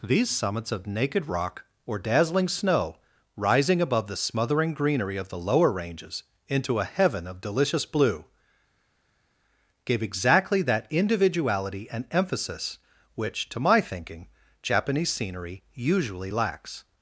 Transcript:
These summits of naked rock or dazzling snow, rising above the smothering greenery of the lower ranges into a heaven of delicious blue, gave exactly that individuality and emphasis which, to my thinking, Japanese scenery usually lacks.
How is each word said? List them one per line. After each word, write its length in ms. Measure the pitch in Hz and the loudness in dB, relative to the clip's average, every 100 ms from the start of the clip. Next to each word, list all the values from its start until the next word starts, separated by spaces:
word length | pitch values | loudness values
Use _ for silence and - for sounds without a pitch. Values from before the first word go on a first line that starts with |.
These 280 | 98 202 240 | 2 2 2
summits 400 | - 107 107 110 | 0 -2 -2 -4
of 160 | 101 98 | -6 -4
naked 400 | 101 139 196 151 | -2 0 -2 -2
rock 380 | 87 90 - - _ | -2 -2 -6 -20 _
or 140 | - 104 | -6 -4
dazzling 480 | 107 123 165 185 180 | 2 4 4 2 0
snow, 500 | - 196 151 80 - _ _ _ - | 0 2 2 0 -6 _ _ _ -2
rising 440 | 101 123 143 175 | 4 4 4 2
above 260 | 165 117 101 | 4 0 0
the 100 | 98 | -6
smothering 560 | - 117 117 147 160 | -4 -2 0 2 0
greenery 420 | 147 147 143 98 | 0 0 0 0
of 140 | 98 92 | -4 -6
the 80 | 90 | -4
lower 340 | 90 135 165 | 2 4 4
ranges 520 | 92 85 82 - - _ _ _ | 2 -6 -10 -12 -14 _ _ _
into 320 | 139 131 113 | -2 0 0
a 60 | |
heaven 420 | 92 - 190 104 87 | 0 2 2 2 -6
of 140 | 92 | -8
delicious 440 | 107 107 143 165 | -4 0 2 0
blue, 400 | - 151 131 87 - _ _ _ _ _ _ _ _ _ _ _ _ _ _ _ | -2 4 4 4 -8 _ _ _ _ _ _ _ _ _ _ _ _ _ _ _
gave 180 | - 120 | -2 -2
exactly 600 | 107 - 123 165 185 196 | -2 0 4 4 4 -2
that 260 | 139 110 - | 2 0 0
individuality 1000 | 156 202 214 190 170 131 98 98 98 107 | 0 0 2 2 2 0 -2 -2 -8 -8
and 160 | 113 - | -8 -2
emphasis 640 | 170 185 127 - 80 - - _ _ _ - | -2 0 -4 -6 -8 -10 -12 _ _ _ -6
which, 340 | 107 - - | -6 -6 -8
to 100 | 117 | -2
my 220 | 151 220 | 2 2
thinking, 460 | - 92 82 82 90 _ _ _ | 2 -10 -10 -14 -16 _ _ _
Japanese 480 | - 107 - 139 170 | 0 0 2 -2 -2
scenery 540 | - 98 90 87 92 _ | -4 -6 -6 -10 -12 _
usually 580 | - 123 196 123 92 95 | -6 0 0 0 -6 -4
lacks. 540 | 107 107 76 - - _ _ | -2 -2 -4 -14 -16 _ _